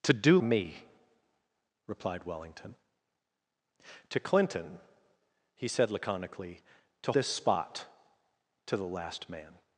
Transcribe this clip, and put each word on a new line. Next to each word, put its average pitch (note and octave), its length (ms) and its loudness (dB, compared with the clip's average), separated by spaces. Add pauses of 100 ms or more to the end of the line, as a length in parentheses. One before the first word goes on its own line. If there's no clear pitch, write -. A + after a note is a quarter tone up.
"To D3 100 4
do C#3+ 280 8
me," A2 420 0 (1040)
replied F#2 380 -8
Wellington. E2 500 -10 (1300)
To - 100 0
Clinton F#2+ 600 2 (760)
he B2+ 120 -6
said A2+ 240 2
laconically, F#2 720 -6 (420)
"To B2+ 100 -2
this C3 140 2
spot - 580 -2 (840)
to A#2+ 100 0
the G2 100 -4
last F2 420 -8
man." E2 280 -14 (200)